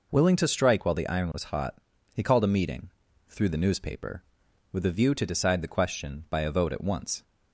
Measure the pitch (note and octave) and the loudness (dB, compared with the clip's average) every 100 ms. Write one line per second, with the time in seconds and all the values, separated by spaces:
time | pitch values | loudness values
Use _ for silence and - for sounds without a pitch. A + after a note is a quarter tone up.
0 | _ C3+ F3 F3+ D#3 - C3 G#2 F#2+ E2 | _ 4 4 4 2 4 4 4 2 0
1 | - F2+ F2 D2 - D#2 B1+ - _ _ | 0 -2 -2 -4 -6 -4 -4 -8 _ _
2 | _ - G#2+ B2+ G#2 G2+ E2+ B1 - _ | _ -6 2 4 4 2 0 -4 -12 _
3 | _ _ _ - G2+ D#2 F#2+ F#2 - - | _ _ _ -2 0 2 0 0 -4 -8
4 | - - _ _ _ _ _ F#2 F#2 F2 | -10 -12 _ _ _ _ _ -2 -2 2
5 | B2+ C#3+ E2+ F2 F#2+ F2+ D#2 - F2+ - | 0 0 -4 -2 0 0 -2 0 -2 -2
6 | C#2+ C#2+ - D#2 D#2 D#2 E2+ - F#2+ D#2+ | -10 -10 -4 -2 0 0 0 -2 -4 -4
7 | - - _ _ _ | -6 -12 _ _ _